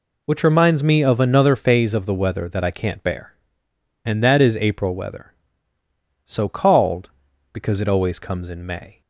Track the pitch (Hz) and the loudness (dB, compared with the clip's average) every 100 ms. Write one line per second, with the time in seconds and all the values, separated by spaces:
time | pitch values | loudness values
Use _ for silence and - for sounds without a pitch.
0 | _ _ - 151 160 160 170 156 151 156 | _ _ -6 0 2 4 4 2 2 2
1 | 135 120 127 135 139 131 - 120 117 107 | 2 2 4 4 4 2 2 2 2 -2
2 | 98 95 95 92 85 92 87 - 107 - | -4 -2 -2 -2 -6 -4 -6 -4 -8 -4
3 | 90 67 - _ _ _ _ _ _ _ | -6 -6 -14 _ _ _ _ _ _ _
4 | 117 107 120 143 131 107 107 - 95 92 | -6 0 2 4 4 2 -4 -2 -6 -4
5 | 98 - - _ _ _ _ _ _ _ | -10 -12 -20 _ _ _ _ _ _ _
6 | _ _ _ - 101 - 196 160 90 90 | _ _ _ -6 -6 0 2 4 2 -4
7 | - _ _ _ _ - - 98 101 98 | -12 _ _ _ _ -8 -4 -2 0 0
8 | 92 87 - 90 87 87 90 85 - _ | 0 -4 -8 -10 -8 -12 -10 -12 -14 _